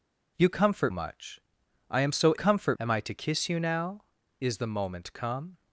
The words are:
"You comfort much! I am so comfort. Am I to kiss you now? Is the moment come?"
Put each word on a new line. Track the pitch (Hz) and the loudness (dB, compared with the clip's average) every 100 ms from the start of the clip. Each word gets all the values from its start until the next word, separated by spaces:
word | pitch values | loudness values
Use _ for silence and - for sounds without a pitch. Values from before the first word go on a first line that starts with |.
| _ _ _ - | _ _ _ 2
"You | 175 | 2
comfort | - 208 196 127 | 6 2 4 0
much! | 90 78 - - - _ _ _ _ _ | 0 -8 -10 -18 -18 _ _ _ _ _
I | 127 | 0
am | 139 | 0
so | - 160 | 4 4
comfort. | 160 190 208 - 123 | 4 2 2 0 -2
Am | 117 | 0
I | 110 | -2
to | - | -2
kiss | 104 - 156 - | -6 -4 -4 -2
you | 170 | -2
now? | 165 165 175 208 _ _ _ _ | -2 -2 -4 -8 _ _ _ _
Is | 127 113 | -4 -2
the | 117 | -4
moment | 107 95 90 - | -2 -2 -4 -12
come?" | - 120 127 170 180 _ | -8 -4 -4 -8 -16 _